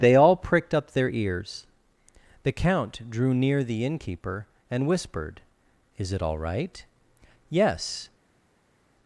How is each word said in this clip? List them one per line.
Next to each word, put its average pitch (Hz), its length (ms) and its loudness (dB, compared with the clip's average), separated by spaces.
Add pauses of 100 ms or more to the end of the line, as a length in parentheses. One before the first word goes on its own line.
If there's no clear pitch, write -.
They 123 140 8
all 156 200 8
pricked - 380 0
up 151 200 -2
their 127 180 0
ears. 98 560 -6 (760)
The 139 100 -2
count 131 560 -2
drew 123 280 0
near 139 280 2
the 117 220 -2
innkeeper, 104 600 -6 (240)
and 127 160 -2
whispered: 147 540 -4 (580)
"Is 95 120 -4
it 92 120 -2
all 78 160 -2
right?" 90 440 -6 (680)
"Yes." 160 600 -2 (960)